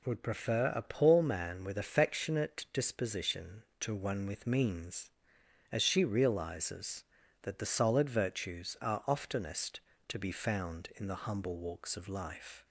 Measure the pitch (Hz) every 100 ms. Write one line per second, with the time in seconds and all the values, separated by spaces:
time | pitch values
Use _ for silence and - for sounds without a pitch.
0 | - 110 - 107 - 113 127 120 - -
1 | 151 170 156 95 87 90 92 98 - -
2 | 156 - - 156 151 - - - - -
3 | 120 101 - 92 87 101 _ _ - 104
4 | 98 101 98 101 120 131 120 85 85 -
5 | - _ _ _ _ _ _ 113 - 185
6 | 160 104 131 98 82 85 - 90 92 -
7 | _ _ _ _ 101 95 104 - 113 123
8 | 147 113 95 - 92 87 87 - 117 107
9 | - 139 - 123 82 - - - _ _
10 | - 104 98 - - 101 87 82 82 -
11 | 98 92 - 101 92 87 87 87 - -
12 | 92 95 82 73 - - _